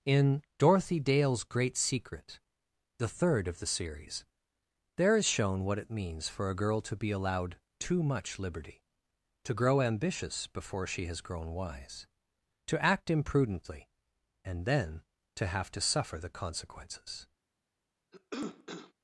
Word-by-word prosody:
In 140 Hz, 0 st, +5 dB, 0.2 s
"Dorothy 175 Hz, +2 st, +6 dB
Dale's 135 Hz, -5 st, +4 dB
Great 125 Hz, +5 st, 0 dB
Secret," 130 Hz, -6 st, -1 dB, 0.6 s
the 115 Hz, -, -1 dB
third 155 Hz, -, +2 dB
of 85 Hz, -1 st, -5 dB
the -, -, -7 dB
series, 80 Hz, -5 st, -3 dB, 0.7 s
there 195 Hz, +6 st, +7 dB
is 210 Hz, -3 st, +4 dB
shown 95 Hz, -1 st, +2 dB
what 100 Hz, +2 st, 0 dB
it 105 Hz, -, -8 dB
means 85 Hz, -8 st, -4 dB
for 100 Hz, -1 st, -4 dB
a 95 Hz, -, -2 dB
girl 105 Hz, +2 st, +1 dB
to 110 Hz, -, -6 dB
be 105 Hz, 0 st, -3 dB
allowed 95 Hz, -3 st, -2 dB, 0.2 s
too 180 Hz, 0 st, +1 dB
much 140 Hz, -9 st, -2 dB
liberty; 95 Hz, -4 st, -8 dB, 0.6 s
to -, -, -2 dB
grow 130 Hz, +5 st, +5 dB
ambitious 125 Hz, -, -1 dB
before -, -, -6 dB
she 95 Hz, -, -3 dB
has 85 Hz, -1 st, -6 dB
grown 80 Hz, -2 st, -8 dB
wise; 85 Hz, -7 st, -9 dB, 0.6 s
to 160 Hz, 0 st, -1 dB
act 195 Hz, -2 st, +4 dB
imprudently, 140 Hz, -, 0 dB, 0.5 s
and 90 Hz, -2 st, -7 dB
then 110 Hz, -, 0 dB, 0.3 s
to -, -, -1 dB
have -, -, -3 dB
to -, -, -8 dB
suffer -, -, +2 dB
the -, -, -10 dB
consequences. -, -, -9 dB
110 Hz, 140 wpm, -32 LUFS, 90-140 Hz, 0.7 s, there